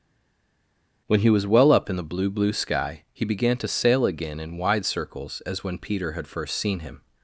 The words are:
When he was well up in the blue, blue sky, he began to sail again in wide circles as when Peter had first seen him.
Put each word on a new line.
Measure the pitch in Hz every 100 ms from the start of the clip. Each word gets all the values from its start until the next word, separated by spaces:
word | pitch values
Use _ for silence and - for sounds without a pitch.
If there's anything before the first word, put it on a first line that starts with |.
| _ _ _ _ _ _ _ _ _ _ _
When | 104
he | 113
was | 107 98
well | 113 147
up | 113 -
in | 90
the |
blue, | 80 90 98
blue | 104 104
sky, | 101 - 71 69 78 _
he | - 107
began | 104 120 123
to | 107
sail | - 120 131 117
again | 78 78 76
in | 80 85
wide | 92 110 -
circles | 87 76 - 69 -
as | - 95
when | 95 90
Peter | - 101 85
had | 80 78
first | - 78 -
seen | 104 92
him. | 78 71 _ _